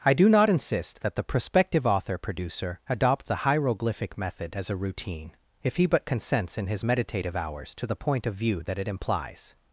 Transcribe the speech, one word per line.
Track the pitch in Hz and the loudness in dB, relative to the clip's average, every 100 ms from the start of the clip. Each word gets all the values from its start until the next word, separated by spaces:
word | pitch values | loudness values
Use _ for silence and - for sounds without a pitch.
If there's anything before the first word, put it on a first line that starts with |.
I | 139 | 4
do | 139 202 | 6 8
not | 214 214 | 8 6
insist | 180 - 98 - - | 4 2 -4 -4 -4
that | 104 - | -4 -4
the | |
prospective | - 117 - 185 185 160 123 | -2 -2 2 2 4 2 2
author | 98 - 90 | 0 0 -4
producer | - 87 87 - 92 87 - | -4 -4 -6 -4 -6 -6 -6
adopt | 117 127 135 - | 2 2 2 -2
the | 101 | 0
hieroglyphic | 139 151 139 104 117 107 104 - | 2 2 2 0 -2 -2 -6 -4
method | 95 - 85 101 | -6 -6 -8 -6
as | 95 | -4
a | 95 | -2
routine, | 98 - - 80 78 _ _ _ | -4 -4 -8 -8 -10 _ _ _
if | 131 - | -4 0
he | 180 | 2
but | 165 - | 2 0
consents | 113 - 127 92 - | -4 0 -2 -2 -4
in | 98 | -4
his | 104 | -2
meditative | 113 123 113 104 87 | 0 0 0 -2 -2
hours | 87 80 73 85 | -4 -6 -8 -12
to | - | -10
the | 110 110 | -6 -4
point | - 135 | -2 -2
of | 117 | -2
view | 98 113 90 | -2 0 0
that | 76 95 | -2 -4
it | 98 | -4
implies. | 98 - 92 71 - - _ _ | -4 -2 -2 -4 -14 -18 _ _